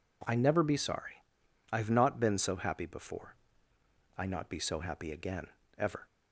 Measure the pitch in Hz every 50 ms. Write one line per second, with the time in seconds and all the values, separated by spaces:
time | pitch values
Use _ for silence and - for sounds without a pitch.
0 | _ _ _ _ - 117 117 120 123 143 156 170 160 147 147 135 - - - -
1 | - - - - _ _ _ _ _ _ _ _ _ - 110 113 110 107 117 120
2 | 123 139 135 123 117 107 101 92 - - 92 87 - 98 80 - 87 - - -
3 | - - 87 - - - - _ _ _ _ _ _ _ _ _ _ _ _ _
4 | _ _ _ - 92 95 95 82 - - - 80 - - 85 78 78 87 76 -
5 | 85 78 76 76 - 92 92 87 76 - - _ _ _ _ - 104 104 - -
6 | - _ _ _ _ _